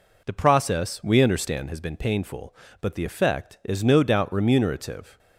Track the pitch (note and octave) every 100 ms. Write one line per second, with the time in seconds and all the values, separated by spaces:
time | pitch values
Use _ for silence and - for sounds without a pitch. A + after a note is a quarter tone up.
0 | _ _ - G2+ D3+ C#3 - E2+ F2+ -
1 | G#2 A#2 B2+ E2+ - C#2+ C2+ D#2+ E2 D2+
2 | A2+ G#2 F#2 B1+ - _ - _ G2+ -
3 | E2 - F3 C2+ - - - G2 A2+ D3
4 | B2+ G#2 G2 G2 G#2+ C3 G2 C2+ - G#1+
5 | - _ _